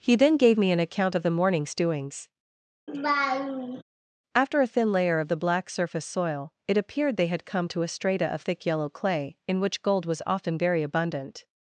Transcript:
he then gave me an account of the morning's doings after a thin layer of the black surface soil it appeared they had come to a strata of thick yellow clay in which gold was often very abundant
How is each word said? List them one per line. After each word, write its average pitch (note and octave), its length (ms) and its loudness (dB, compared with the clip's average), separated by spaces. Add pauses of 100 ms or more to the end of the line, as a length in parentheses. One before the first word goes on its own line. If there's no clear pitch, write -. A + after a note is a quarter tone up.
he A#3+ 120 6
then C#4 200 6
gave A#3 220 6
me G3 140 4
an E3+ 80 2
account F#3 340 0
of F3+ 80 0
the E3+ 160 0
morning's F3 380 0
doings D3+ 520 -2 (2000)
after F3+ 280 2
a B3+ 60 2
thin A3+ 240 0
layer F3+ 280 2
of D#3 80 -2
the E3 100 0
black F3 320 -2
surface E3+ 380 -4
soil D#3 460 -4 (140)
it G3 80 0
appeared B3+ 420 0
they F3 100 2
had E3+ 180 -4
come F3 240 -2
to E3+ 140 -2
a E3+ 40 -2
strata F#3 460 -2
of D#3 80 -6
thick - 260 -6
yellow D#3 240 0
clay D3+ 480 -4 (120)
in F#3 100 0
which F#3+ 240 -2
gold G3 240 0
was E3 180 -4
often F3+ 320 -2
very E3+ 280 0
abundant D#3 640 -4 (180)